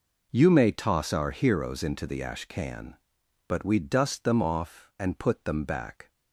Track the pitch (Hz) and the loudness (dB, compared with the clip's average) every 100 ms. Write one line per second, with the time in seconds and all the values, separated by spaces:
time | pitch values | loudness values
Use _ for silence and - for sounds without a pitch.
0 | _ _ _ 113 175 160 113 - 113 85 | _ _ _ 4 8 8 6 2 0 0
1 | - 82 73 - 135 90 64 67 78 71 | 0 -2 -2 0 0 2 -2 -4 -6 -4
2 | 71 69 64 57 - - 69 57 60 - | -6 -6 -8 -10 -10 -8 -8 -10 -16 -20
3 | _ _ _ _ _ 85 92 107 73 127 | _ _ _ _ _ -6 0 0 2 0
4 | 139 - - 117 82 82 85 - _ - | 0 -2 0 2 0 -2 -6 -12 _ -6
5 | 95 87 127 - - 76 73 71 55 - | -6 -2 -2 -2 -4 -4 -4 -6 -8 -16
6 | - _ _ | -20 _ _